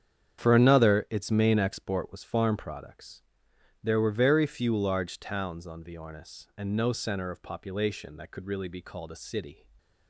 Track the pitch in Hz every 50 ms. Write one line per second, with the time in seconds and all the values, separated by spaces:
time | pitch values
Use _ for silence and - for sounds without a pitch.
0 | _ _ _ _ _ _ _ - - 120 117 117 123 131 139 135 117 104 101 104
1 | - _ 117 104 - - 113 107 110 113 110 107 98 95 - - _ - 95 92
2 | - - - - - _ - 113 113 113 107 101 - 85 76 71 71 - - -
3 | - - - - _ _ _ _ _ _ _ _ _ _ _ _ - 110 110 110
4 | 110 110 104 107 123 135 151 156 156 143 - - 123 120 113 104 101 98 95 95
5 | 92 92 - - - - 104 101 98 90 85 85 82 87 82 82 80 85 85 82
6 | 80 80 78 78 - - - - - _ _ - 101 98 104 110 117 123 117 -
7 | - 117 101 95 92 90 87 _ - - 90 - - 98 92 101 110 107 98 -
8 | - - 76 78 82 - - 104 90 98 101 98 95 90 85 90 - - - 90
9 | 82 80 80 - - - - 87 78 73 78 _ _ _ _ _ _ _ _ _
10 | _